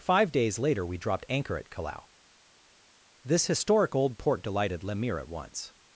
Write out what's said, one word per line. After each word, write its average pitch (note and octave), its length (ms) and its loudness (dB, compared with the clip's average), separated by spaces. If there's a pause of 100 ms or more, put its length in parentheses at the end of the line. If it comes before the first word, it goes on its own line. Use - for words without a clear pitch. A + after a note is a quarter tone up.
Five F#3 300 4
days A#2 260 2
later A#2+ 260 0
we F2+ 140 -4
dropped F#2+ 320 -2
anchor C3 300 -2
at - 100 -12
Callao. - 380 -8 (1160)
This D3+ 220 4
historic G3 480 2
old C3+ 240 0
port A#2+ 240 0
delighted G2 420 -2
Le G2+ 120 -4
Mire G#2 240 -2
at C2+ 100 -10
once. - 440 -10 (220)